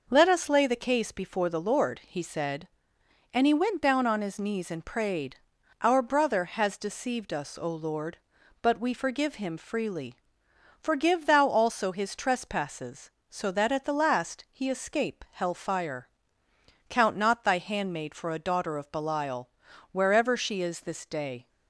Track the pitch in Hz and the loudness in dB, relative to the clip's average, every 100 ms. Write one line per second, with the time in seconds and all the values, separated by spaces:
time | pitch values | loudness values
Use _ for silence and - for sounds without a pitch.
0 | _ 269 349 359 - 285 277 240 233 247 | _ 6 6 4 4 2 4 0 0 0
1 | 214 - 190 190 175 165 185 277 135 120 | 0 -6 -6 -2 0 0 0 2 2 -2
2 | - 185 160 165 143 143 185 _ _ _ | -8 -8 -6 -4 -4 -4 -10 _ _ _
3 | _ _ _ 240 277 294 403 349 277 262 | _ _ _ 2 4 4 2 2 2 2
4 | 247 214 202 - 202 202 175 165 - 233 | 2 0 -4 -4 -4 -4 -4 -8 -6 -4
5 | 214 175 135 - _ _ _ _ 226 262 | -2 -2 -6 -12 _ _ _ _ 2 2
6 | 240 285 302 202 175 - 208 - 208 - | 2 0 2 0 -2 -2 -2 -2 -10 -8
7 | 247 240 196 156 143 - 170 165 160 156 | -6 -6 -4 -6 -6 -8 -6 -4 -4 -4
8 | 156 - _ _ _ _ 233 226 240 240 | -6 -10 _ _ _ _ 0 2 -2 -2
9 | 262 254 294 - 196 160 - 226 220 170 | -4 -2 -4 -2 -6 -8 -6 -4 -4 -4
10 | 127 - _ _ _ _ _ _ - 302 | -8 -14 _ _ _ _ _ _ -2 2
11 | 320 359 302 294 277 220 226 - 190 180 | 2 2 6 6 6 4 2 0 -4 -4
12 | 196 - 269 254 - 185 143 - 127 123 | -6 -4 -2 -2 -2 -6 -6 -8 -14 -14
13 | - _ _ - 208 185 220 269 294 285 | -20 _ _ -6 -4 0 0 0 -2 0
14 | 311 214 170 - - _ 262 254 - 311 | 2 2 -2 -12 -20 _ -4 -4 -4 -2
15 | 196 - - - 180 175 - 190 165 127 | -4 -6 -20 -4 -4 -2 -4 -2 -2 -8
16 | - _ _ _ _ _ _ _ _ 247 | -12 _ _ _ _ _ _ _ _ 2
17 | 220 - 214 240 214 180 - 208 196 165 | 4 4 2 4 2 2 0 -4 -2 -4
18 | 151 - 170 160 170 180 170 151 139 156 | -6 -6 -4 -4 -2 -2 -2 -6 -4 -4
19 | 156 156 143 123 123 _ _ - _ 185 | -2 -2 -2 -6 -10 _ _ -20 _ 0
20 | 190 214 233 240 - 196 175 170 - 156 | 4 4 4 0 -2 -2 -4 -4 -8 -10
21 | - 156 143 123 _ _ | -8 -6 -6 -8 _ _